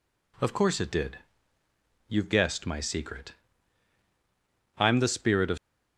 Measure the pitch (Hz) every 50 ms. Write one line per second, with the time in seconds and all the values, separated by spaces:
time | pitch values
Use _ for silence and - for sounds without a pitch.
0 | _ _ _ _ _ _ _ - 135 123 - - 202 190 - - 87 76 - 80
1 | 67 65 - - - _ _ _ _ _ _ _ _ _ _ _ _ _ _ _
2 | _ _ 107 104 95 90 107 104 92 80 - - - 90 80 76 76 - - 80
3 | 73 - - - - - - _ _ _ _ _ _ _ _ _ _ _ _ _
4 | _ _ _ _ _ _ _ _ _ _ _ _ _ _ _ - 104 110 120 127
5 | 127 123 - - _ 113 104 95 95 87 90 82 _ _ _ _ _ _ _